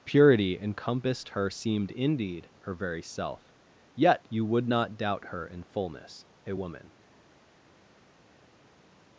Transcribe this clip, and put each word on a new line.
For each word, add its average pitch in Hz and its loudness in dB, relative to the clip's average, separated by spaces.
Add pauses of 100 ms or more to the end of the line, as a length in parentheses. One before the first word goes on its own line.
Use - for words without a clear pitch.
Purity 120 6
encompassed 120 -4
her, 98 -2
seemed 104 -2
indeed 113 -4 (100)
her 98 -10
very 85 -6
self, - -10 (420)
yet 156 2
you 110 -2
would 120 0
not 117 0
doubt 104 -4
her 85 -8
in 87 -12
fullness - -8 (200)
a 98 -6
woman. 90 -10 (2250)